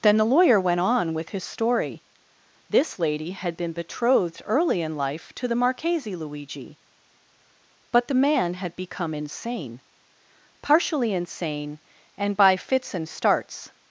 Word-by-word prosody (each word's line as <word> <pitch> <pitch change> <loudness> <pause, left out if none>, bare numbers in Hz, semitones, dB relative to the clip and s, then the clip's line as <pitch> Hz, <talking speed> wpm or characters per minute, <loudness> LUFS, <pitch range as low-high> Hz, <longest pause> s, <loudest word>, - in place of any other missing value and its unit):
Then 210 0 +6
the 215 - +4
lawyer 255 - +6
went 175 -2 +1
on 185 -3 +1
with 160 0 -5
his 195 -2 -5
story. 235 +1 -1 0.7
This 310 - +2
lady 155 -1 -1
had 180 -3 -5
been 170 -1 -4
betrothed 170 +1 0
early 260 - +2
in 160 -1 -4
life 140 +2 -4
to 250 - -4
the 235 - -1
Marchese 250 - 0
Luigi; 150 -3 -9 1.1
but 240 0 +4
the 275 - -1
man 255 -10 +3
had 180 -2 -6
become 180 -3 -5
insane 150 - -7 0.8
partially 290 - +3
insane 150 -4 -5 0.4
and 200 0 -1
by 190 -2 +7
fits 260 +2 -2
and 160 -3 -4
starts. 160 - -1
185 Hz, 140 wpm, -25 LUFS, 160-240 Hz, 1.1 s, by